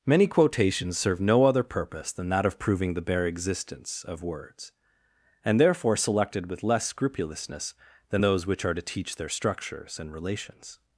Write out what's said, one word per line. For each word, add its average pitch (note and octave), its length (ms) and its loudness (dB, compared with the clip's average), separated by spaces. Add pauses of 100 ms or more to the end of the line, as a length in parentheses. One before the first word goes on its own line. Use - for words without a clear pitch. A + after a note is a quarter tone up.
Many E3+ 200 6
quotations F#2+ 720 2
serve F#2 240 0
no A2+ 220 6
other C3 200 4
purpose D#2+ 480 -6
than F2+ 180 -6
that F#2+ 160 2
of F#2+ 120 0
proving F#2 380 0
the F2 60 -2
bare F2+ 260 0
existence E2+ 760 -6
of F2 200 -10
words, D#2 480 -10 (760)
and A2 140 4
therefore D3+ 360 4
selected G2+ 540 0
with F2+ 140 -6
less A2 240 0
scrupulousness D#2 880 -6 (340)
than G2 140 2
those F#2+ 260 2
which G2 180 -2
are F2 100 0
to E2+ 60 -4
teach - 360 -8
their D#2+ 120 -8
structures - 680 -6
and D#2 140 -10
relations. - 680 -10 (180)